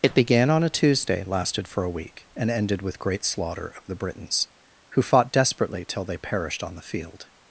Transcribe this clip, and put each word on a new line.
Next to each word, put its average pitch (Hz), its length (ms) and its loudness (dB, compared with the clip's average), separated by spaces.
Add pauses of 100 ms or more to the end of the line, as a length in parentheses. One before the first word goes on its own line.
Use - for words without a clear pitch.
It 131 120 2
"began 123 340 6
on 160 140 4
a 165 60 2
Tuesday, 135 540 2
lasted 92 440 -2
for - 160 -2
a 90 60 0
week, 85 460 -8
and 110 140 -2
ended 104 320 0
with 95 160 -6
great 98 260 -2
slaughter 85 540 -4
of - 80 -20
the 95 100 -6
Britons, - 520 -4 (460)
who 131 100 2
fought 123 280 4
desperately 101 540 0
till 98 200 -4
they 92 120 -4
perished - 460 -4
on 85 120 -10
the 78 60 -14
field." - 460 -10 (240)